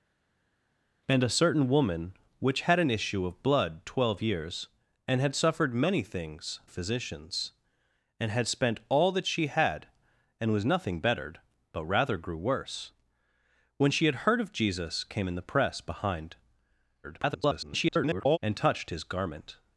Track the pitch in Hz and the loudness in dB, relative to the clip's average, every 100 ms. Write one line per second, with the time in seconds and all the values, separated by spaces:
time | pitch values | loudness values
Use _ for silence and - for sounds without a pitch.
0 | _ _ _ _ _ _ _ _ _ _ | _ _ _ _ _ _ _ _ _ _
1 | - 135 123 - 165 147 127 143 123 82 | 2 4 4 4 4 4 4 4 4 0
2 | 87 - _ _ 127 135 - 175 160 107 | -4 -10 _ _ 0 0 4 4 4 2
3 | - 101 90 - 135 139 90 80 - - | 0 -2 -2 -2 2 2 2 -4 -6 0
4 | 120 101 110 90 78 - - _ _ _ | 0 0 -2 -2 -4 -10 -14 _ _ _
5 | - 127 143 - 165 156 147 117 160 190 | -2 0 0 2 0 2 0 2 2 0
6 | 101 92 80 76 - - _ - 90 123 | -2 -6 -8 -10 -12 -14 _ -8 -4 -4
7 | - 76 80 - - _ _ _ _ _ | -4 -10 -8 -8 -8 _ _ _ _ _
8 | _ _ 113 117 117 - 120 107 _ 139 | _ _ -4 -2 -2 0 0 -2 _ 2
9 | 180 185 - - 147 160 131 78 - _ | 2 0 -4 -2 -2 0 0 -2 -12 _
10 | _ _ _ _ 113 107 110 180 104 85 | _ _ _ _ 0 2 2 0 -2 -2
11 | 120 117 73 85 _ _ _ 82 80 101 | 0 -2 -6 -14 _ _ _ -8 0 0
12 | 135 95 87 80 101 123 - - - _ | 0 -2 -6 -6 -2 -4 -6 -12 -12 _
13 | _ _ _ _ _ _ _ _ 143 - | _ _ _ _ _ _ _ _ 2 4
14 | 156 131 - 233 214 - 107 90 82 - | 2 2 2 2 -2 0 0 0 -4 -6
15 | - - 92 87 - 139 110 - - 90 | -6 -4 -2 -4 -2 0 0 -2 -10 -4
16 | 101 85 80 - _ _ _ _ _ _ | -4 -4 -8 -18 _ _ _ _ _ _
17 | 71 87 143 - 147 80 76 - - 165 | -18 -4 -4 0 0 -2 -6 -2 0 2
18 | 139 175 135 165 110 107 156 127 - 82 | 0 0 2 2 0 2 0 0 -6 -8
19 | - 90 95 76 - - _ | -6 -4 -4 -6 -16 -20 _